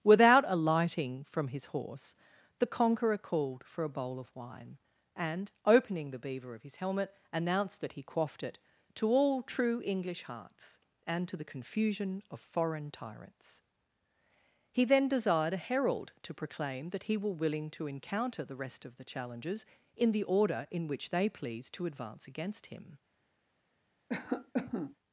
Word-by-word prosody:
Without 235 Hz, +5 st, +12 dB
alighting 160 Hz, -5 st, +2 dB
from 155 Hz, -3 st, -3 dB
his 135 Hz, +1 st, -7 dB
horse, -, -, -7 dB, 0.4 s
the 245 Hz, -, +4 dB
conqueror 230 Hz, -3 st, +3 dB
called 145 Hz, -9 st, -2 dB
for 165 Hz, -, -5 dB
a 155 Hz, -, -2 dB
bowl 130 Hz, -2 st, -5 dB
of 130 Hz, -, -15 dB
wine, 125 Hz, +1 st, -14 dB, 0.4 s
and, 175 Hz, +4 st, -3 dB
opening 205 Hz, -, +6 dB
the 130 Hz, -2 st, -9 dB
beaver 130 Hz, -2 st, -8 dB
of 110 Hz, -, -18 dB
his 140 Hz, -1 st, -15 dB
helmet, 195 Hz, +1 st, -2 dB, 0.2 s
announced 185 Hz, +4 st, 0 dB
that -, -, -5 dB
he 140 Hz, -, -10 dB
quaffed 155 Hz, +2 st, -3 dB
it -, -, -7 dB, 0.4 s
"To 220 Hz, -, +1 dB
all 265 Hz, +2 st, +5 dB
true 235 Hz, -2 st, 0 dB
English 185 Hz, -3 st, -3 dB
hearts, 120 Hz, -3 st, -14 dB, 0.3 s
and 170 Hz, +2 st, -1 dB
to -, -, -7 dB
the 150 Hz, -, -9 dB
confusion 195 Hz, -, -2 dB
of -, -, -11 dB
foreign 160 Hz, -3 st, -2 dB
tyrants." -, -, -14 dB, 1.1 s
He 250 Hz, 0 st, +4 dB
then 275 Hz, +1 st, +7 dB
desired 190 Hz, -12 st, +3 dB
a 185 Hz, -4 st, -4 dB
herald 260 Hz, +2 st, 0 dB
to -, -, -9 dB
proclaim 140 Hz, +1 st, -6 dB
that 195 Hz, +1 st, -6 dB
he 215 Hz, -, 0 dB
were 210 Hz, -1 st, -1 dB
willing 155 Hz, -2 st, -2 dB
to 160 Hz, -, -7 dB
encounter 200 Hz, -, -3 dB
the 135 Hz, -, -11 dB
rest 130 Hz, -1 st, -8 dB
of 120 Hz, -, -14 dB
the 130 Hz, -, -17 dB
challengers 130 Hz, -, -7 dB, 0.3 s
in 235 Hz, -2 st, +4 dB
the 215 Hz, -1 st, +1 dB
order 200 Hz, +3 st, +2 dB
in 170 Hz, -2 st, -3 dB
which 140 Hz, -3 st, -4 dB
they 185 Hz, +4 st, +3 dB
pleased 120 Hz, -, -8 dB
to 175 Hz, -, -5 dB
advance 125 Hz, -9 st, -8 dB
against 160 Hz, +11 st, -8 dB
him. -, -, -16 dB
170 Hz, 160 wpm, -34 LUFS, 140-210 Hz, 1.1 s, Without